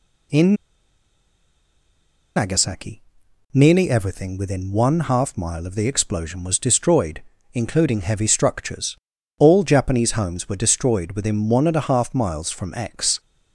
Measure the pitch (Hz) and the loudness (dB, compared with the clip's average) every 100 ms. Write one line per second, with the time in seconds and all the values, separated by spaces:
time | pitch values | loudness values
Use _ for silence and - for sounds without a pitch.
0 | _ _ _ 143 180 208 _ _ _ _ | _ _ _ 2 4 2 _ _ _ _
1 | _ _ _ _ _ _ _ _ _ _ | _ _ _ _ _ _ _ _ _ _
2 | _ _ _ 170 98 92 - 92 - - | _ _ _ -4 -2 -2 -4 -6 -14 -16
3 | _ _ _ _ _ 131 147 180 175 120 | _ _ _ _ _ 4 6 6 2 0
4 | 98 - 95 92 98 95 95 101 123 165 | -2 -8 -10 -6 -6 -6 -4 0 2 0
5 | 147 123 135 - 85 82 87 98 110 - | 0 0 0 -4 -6 -6 -6 -2 -2 -2
6 | - 90 80 92 90 92 127 - - 165 | -2 -4 -6 -10 -4 -2 0 0 2 2
7 | 85 76 - _ _ 123 113 156 156 107 | 0 -8 -18 _ _ -6 0 0 2 0
8 | 90 101 110 - 143 - - 82 - - | -2 -2 0 2 0 -2 -12 -10 -10 -12
9 | _ _ _ _ 147 190 170 143 - 127 | _ _ _ _ 6 6 4 2 2 0
10 | 117 - 92 87 - 95 113 - 131 107 | 0 -2 -4 -6 -8 -4 -2 0 0 -2
11 | 82 98 107 107 107 120 160 160 127 127 | -4 -6 -4 -2 0 2 2 0 0 -2
12 | 120 135 101 78 80 - 92 101 107 - | 0 -2 -2 -4 -8 -8 -10 -8 -10 -6
13 | - - _ _ _ | -4 -4 _ _ _